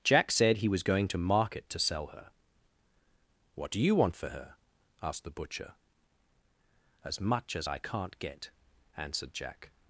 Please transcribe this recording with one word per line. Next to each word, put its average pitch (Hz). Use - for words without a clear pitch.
Jack -
said 113
he 104
was 95
going 98
to -
market 101
to -
sell 76
her. -
'What 73
do 95
you 185
want 113
for 69
her?' 67
asked 80
the -
butcher. -
'As 69
much 117
as 78
I 71
can't -
get,' 71
answered 73
Jack. -